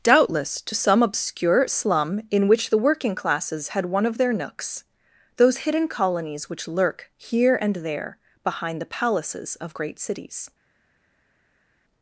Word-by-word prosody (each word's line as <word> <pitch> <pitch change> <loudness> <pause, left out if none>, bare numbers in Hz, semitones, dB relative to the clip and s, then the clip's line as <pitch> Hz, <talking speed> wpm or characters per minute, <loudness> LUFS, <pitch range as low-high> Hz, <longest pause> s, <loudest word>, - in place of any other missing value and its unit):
Doubtless - - +5
to 220 - -6
some 220 0 +5
obscure 200 +1 +2
slum 180 0 0
in 200 -1 +3
which 225 +2 +4
the 220 - +4
working 255 -3 +1
classes 155 -2 -2
had 195 -3 -2
one 195 +4 +1
of 230 -1 -2
their 255 -1 +2
nooks 220 - -5 0.5
those 250 +2 +5
hidden 315 +1 0
colonies 170 - -3
which 170 - -8
lurk 180 +2 -1
here 250 +2 +2
and 210 -1 -1
there 160 -4 -6 0.3
behind 165 -1 -4
the 165 - -9
palaces 230 -10 -2
of 165 -1 -11
great 155 -1 -7
cities. - - -7
200 Hz, 145 wpm, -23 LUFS, 165-235 Hz, 0.5 s, Doubtless